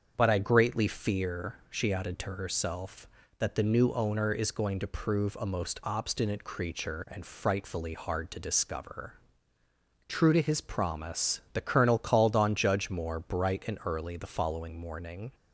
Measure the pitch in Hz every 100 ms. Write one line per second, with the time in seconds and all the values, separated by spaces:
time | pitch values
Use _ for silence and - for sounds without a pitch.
0 | _ - 113 104 104 117 120 120 104 -
1 | - 98 92 87 90 - - - 107 92
2 | 92 95 - 92 92 - 90 87 95 -
3 | - - _ _ 107 - 104 117 123 123
4 | 107 107 107 107 107 - 104 95 101 -
5 | - 104 104 - 101 90 87 - - 107
6 | - - 107 104 - - 87 - - 80
7 | - - - - 107 98 - 87 82 80
8 | - 80 82 85 80 - - 69 - -
9 | - - _ _ _ _ _ _ _ _
10 | _ - 160 160 151 156 - - 90 78
11 | 80 80 - - _ 95 - 135 123 117
12 | - 117 110 110 107 104 104 98 - 92
13 | 82 82 - 90 95 95 - 104 87 80
14 | 82 85 - - 80 80 82 82 85 82
15 | 85 90 117 _ _